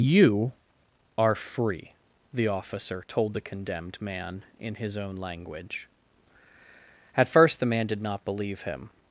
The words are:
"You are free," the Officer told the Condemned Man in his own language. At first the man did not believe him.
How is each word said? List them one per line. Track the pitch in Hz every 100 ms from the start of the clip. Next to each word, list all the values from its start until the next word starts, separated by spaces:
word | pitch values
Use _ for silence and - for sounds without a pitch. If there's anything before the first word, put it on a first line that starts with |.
"You | 131 185 151 101 120 - _ _ _ _ _
are | - 110
free," | 107 - - 117 87 - _ _ _ _
the | 127 110
Officer | 95 - 101 - 92 -
told | - 107
the | 107
Condemned | - 98 98 85 87 -
Man | 104 92 87 95 - _
in | 113
his | 101 110 101
own | 98 95
language. | 92 85 87 78 90 - - _ _ _ _ - - - - - - - _
At | - 127
first | 165 160 -
the | 123
man | 113
did | 110 104
not | 107 101
believe | - 101 101 98
him. | 101 69 69 _ _